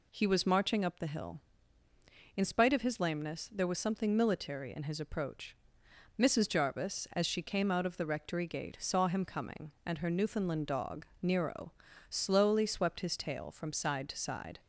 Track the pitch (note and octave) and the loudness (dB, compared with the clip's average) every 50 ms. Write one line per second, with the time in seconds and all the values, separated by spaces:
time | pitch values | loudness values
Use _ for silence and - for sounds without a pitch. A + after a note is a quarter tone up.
0 | _ _ - - G#3+ G3 F#3+ F3+ - F#3+ F#3 F#3+ G3+ - - G#3 F#3+ F3 - - | _ _ 0 0 2 4 4 4 4 4 4 4 4 2 0 2 0 0 -2 -4
1 | - D#3 D3 - - F2 E3+ D3+ _ _ _ _ _ _ _ _ _ _ _ - | -6 -6 -4 -6 -6 -6 -10 -12 _ _ _ _ _ _ _ _ _ _ _ -20
2 | _ - - - - - - - G3 - - - A3+ C4 C#4+ B3 - B3+ A#3 - | _ -20 -20 -20 -20 -8 -2 -2 -2 0 4 4 6 6 6 4 2 -2 0 0
3 | F3+ E3 D#3 D3+ D3+ D3+ E3 D#3+ - - - F#3+ F#3 F3 F3+ - - G#3+ A3 - | 0 0 0 -2 -4 -6 -6 -8 -10 -10 -2 -2 0 0 0 -2 0 -2 -2 0
4 | A3+ G#3 G#3 A3 A#3 A3+ F#3 - - - C#3+ C3+ C#3 B2 - - C#3+ D3 D#3 D3+ | 0 2 4 4 4 4 2 0 -2 -8 -8 -8 -8 -8 -8 -6 -6 -4 -4 -6
5 | D3+ - - D#3+ C#3+ B2+ - - - - - _ _ - _ - _ - - - | -6 -6 -4 -4 -4 -4 -6 -12 -16 -16 -16 _ _ -20 _ -20 _ -20 -20 -20
6 | - - _ - A3+ C4+ - A3+ G#3 - - E3+ C#3+ C3+ - - C#3+ G3+ - - | -20 -14 _ 2 2 4 6 4 2 4 4 2 2 2 0 -2 -4 -4 -4 -8
7 | - - - F3 E3+ - - F3+ E3+ - - G3 G3+ G3+ F3+ F3+ F3+ F3+ F3 - | -10 -6 -2 -2 -2 0 -2 -4 -4 -2 -2 0 2 2 2 2 0 -2 -2 -2
8 | E3+ D3+ D3+ D#3 - - - F3 F3 E3 - C3+ - - - - - - - F#3 | -2 -2 -2 -4 -4 -4 -2 -2 -2 -2 -4 -6 -6 -8 -10 -8 -4 0 2 4
9 | F#3 F3+ E3+ G3 F#3 - - D#3 A#2+ - - - D#3 D3+ _ _ _ F3 E3+ C#3+ | 4 4 2 0 -2 -2 -4 -6 -6 -6 -8 -12 -12 -14 _ _ _ -4 -4 -2
10 | E3 E3+ E3+ F3+ G#3 A3 - A3 G3 F3 D#3+ D#3 D3 - C#3+ C3 F#2+ - - D3+ | 0 0 2 2 2 2 2 0 0 2 0 0 0 0 -2 -2 -2 -4 -6 -10
11 | - _ - - - F3 F#3 F#3 E3 - - - - - _ _ - - - - | -12 _ -12 -2 0 2 2 2 0 0 -4 -8 -12 -12 _ _ -20 -20 -20 -20
12 | - - - - - - F#3+ G3 G#3 G#3 G#3+ A3 A3 G#3 - - F#3 E3+ - - | -16 -8 -6 -4 0 4 6 6 6 6 4 2 2 0 0 0 0 0 0 -2
13 | - E3+ - - - D#3+ C3+ - - D2+ - - - D#3 D3+ - - D#3 C#3+ C3+ | -4 -4 -4 -4 -4 -6 -6 -6 -6 -10 -10 -6 -8 -6 -4 -2 -2 -2 -2 -2
14 | C#3 - - - - - B2+ - - E2 E2 - _ | -4 -6 -8 -8 -6 -6 -6 -6 -8 -10 -14 -14 _